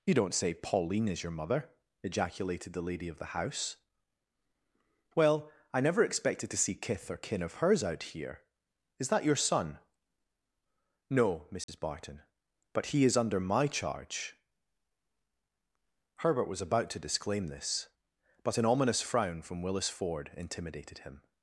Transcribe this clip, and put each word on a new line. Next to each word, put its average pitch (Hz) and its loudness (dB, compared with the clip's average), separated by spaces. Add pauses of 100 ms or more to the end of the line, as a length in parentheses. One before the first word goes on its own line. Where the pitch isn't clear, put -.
"You 190 4
don't 101 4
say 87 0
Pauline 98 0
is 90 -2
your 85 -6
mother?" 85 -2 (340)
ejaculated 92 -2
the 87 -4
lady 87 -4
of 80 -10
the 80 -6
house. - -4 (1400)
"Well, 151 4 (220)
I 131 4
never 175 4
expected - 0
to - -4
see - 0
kith - -4
or 85 -6
kin 92 -4
of 85 -6
hers 170 4
out 82 -2
here. 69 -8 (540)
Is 131 -4
that - 2
your 151 4
son?" 90 0 (1300)
"No, 101 4
Missus - -8
Barton; 73 -8 (500)
but - 0
he 143 4
is 123 6
under 107 2
my 104 2
charge." - -6 (1800)
Herbert 127 2
was 92 -6
about 98 0
to - -6
disclaim 98 -2
this, - -6 (540)
but 117 0
an 117 4
ominous 123 4
frown 90 0
from 87 -6
Willis 95 -2
Ford 82 -4
intimidated 82 -10
him. 69 -16 (200)